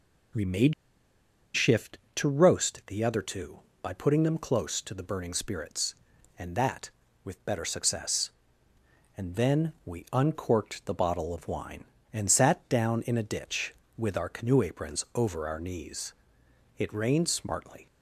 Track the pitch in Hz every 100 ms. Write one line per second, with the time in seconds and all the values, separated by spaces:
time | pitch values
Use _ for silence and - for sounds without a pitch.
0 | _ _ _ 113 95 92 139 - _ _
1 | _ _ _ _ _ - - 110 - -
2 | _ - 147 139 180 98 - - - 98
3 | 113 113 - 98 78 80 _ _ 87 90
4 | 147 147 160 160 - 117 78 - - 95
5 | 90 95 87 87 - 92 - - - -
6 | _ _ _ - 90 87 127 - - _
7 | _ _ - - - 95 82 - - 82
8 | - - - _ _ _ _ _ _ _
9 | _ - 92 92 127 147 160 - - 85
10 | - 123 147 151 - 113 - - - 90
11 | 87 87 82 85 - 80 71 71 - _
12 | _ 113 98 - 131 180 _ 123 113 117
13 | 120 120 104 - - - - - _ -
14 | 110 87 85 - 117 135 90 - 78 73
15 | - 120 113 87 78 78 90 87 69 -
16 | - _ _ _ _ _ _ _ 104 107
17 | 113 151 170 - - 87 - - - _